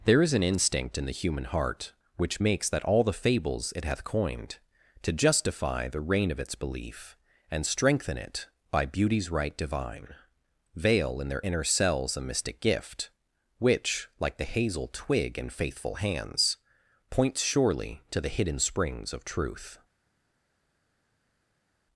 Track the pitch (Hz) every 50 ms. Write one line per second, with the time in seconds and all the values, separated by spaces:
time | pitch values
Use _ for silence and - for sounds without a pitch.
0 | - 110 113 139 208 151 143 110 90 90 98 90 - - - 69 64 62 - 78
1 | 69 67 65 - - 87 76 69 65 - - 82 69 62 - - - - _ _
2 | _ _ _ - 87 85 - - 101 107 101 85 - - - 76 - - 101 113
3 | 117 107 95 - - 120 127 113 78 71 64 58 57 - - 87 76 73 67 -
4 | - - - 110 104 73 60 60 55 - - - _ _ _ _ _ _ _ -
5 | - - 85 80 139 156 151 - - 101 - - - 69 64 64 62 64 - 76
6 | 76 82 98 101 101 87 73 67 65 - - - 73 69 65 62 58 58 - -
7 | - - - _ _ _ _ _ _ _ 80 78 73 - - - 127 135 147 135
8 | - - 73 60 - - - - - _ _ _ _ _ - 73 71 69 - 92
9 | 104 107 110 107 92 82 82 76 73 73 - - 80 69 73 69 65 60 52 -
10 | - - - - _ _ _ _ _ _ _ _ _ _ _ 80 78 107 117 101
11 | 76 65 64 65 69 69 69 - - 95 87 82 73 - - - 101 92 78 67
12 | 65 65 - - 65 - 123 - - - - _ - 113 90 - - - - -
13 | - - _ _ _ _ _ _ _ _ _ _ 113 127 110 - - - - -
14 | - - _ _ 80 73 - - 73 - - 117 117 113 87 78 64 - - -
15 | - - 143 113 71 60 60 - 64 64 - - - 67 - - - - - -
16 | 98 104 92 67 53 - - - - - - _ _ _ _ _ _ _ _ _
17 | _ _ - - 131 131 - - - - - 139 131 110 80 62 52 53 - -
18 | _ _ - 98 71 71 - - 107 82 71 67 - - - 98 90 73 64 58
19 | 52 - - 67 _ - - 90 76 58 - - - - - - _ _ _ _
20 | _ _ _ _ _ _ _ _ _ _ _ _ _ _ _ _ _ _ _ _
21 | _ _ _ _ _ _ _ _ _ _ _ _ _ _ _ _ _ _ _